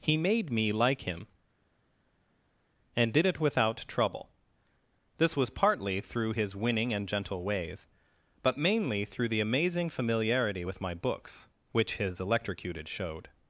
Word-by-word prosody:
He 155 0 +3
made 185 - +1
me 110 -2 +2
like 125 +5 +3
him, 90 -2 -6 1.7
and 115 -1 +4
did 155 +8 +5
it 185 -3 +2
without 115 -7 +2
trouble. - - -1 0.9
This 165 0 +3
was 130 -3 +2
partly 100 - +2
through 110 +1 -3
his 105 -3 -2
winning 115 +2 +1
and 100 -1 -2
gentle 95 -2 -3
ways, 95 -2 -4 0.5
but 130 0 +2
mainly 165 - +2
through 115 +4 -2
the 110 -1 +1
amazing 165 +11 +1
familiarity 115 - +1
with 95 +1 -7
my 90 -2 -4
books 85 - -5 0.3
which 115 -1 +2
his 95 -4 -2
electrocuted 95 -6 -3
showed. 80 -5 -7
110 Hz, 140 wpm, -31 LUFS, 100-130 Hz, 1.7 s, did